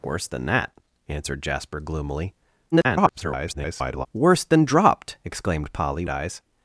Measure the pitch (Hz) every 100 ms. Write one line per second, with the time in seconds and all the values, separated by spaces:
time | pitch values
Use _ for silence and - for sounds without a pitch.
0 | 69 80 - 62 65 117 - _ _ _
1 | - 73 - 69 73 69 - 78 76 78
2 | 71 71 92 _ _ _ _ 165 247 185
3 | 202 - 82 65 78 - 73 - 65 65
4 | 67 107 160 180 - 160 151 151 196 -
5 | - - - - 101 80 73 - 76 73
6 | 87 69 85 - _ _